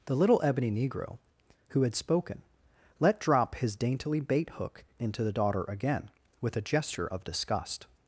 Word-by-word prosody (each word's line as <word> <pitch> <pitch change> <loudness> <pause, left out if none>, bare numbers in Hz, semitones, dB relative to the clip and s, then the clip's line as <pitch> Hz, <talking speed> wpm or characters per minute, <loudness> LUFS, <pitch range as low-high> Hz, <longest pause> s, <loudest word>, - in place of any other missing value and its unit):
The 135 - 0
little 200 - +6
ebony 140 -5 +2
negro 130 +5 -3 0.5
who 135 - +3
had 120 -4 +1
spoken 165 +11 0 0.6
let - - +5
drop - - +4
his 115 -5 -2
daintily 130 +7 -1
bait 145 +2 0
hook - - -9 0.2
into 115 -1 -2
the 110 - 0
daughter 100 -2 +1
again 105 +4 -2 0.3
with 120 -1 -2
a - - 0
gesture 150 +8 -1
of 95 0 -7
disgust. - - -3
125 Hz, 165 wpm, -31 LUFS, 105-145 Hz, 0.6 s, little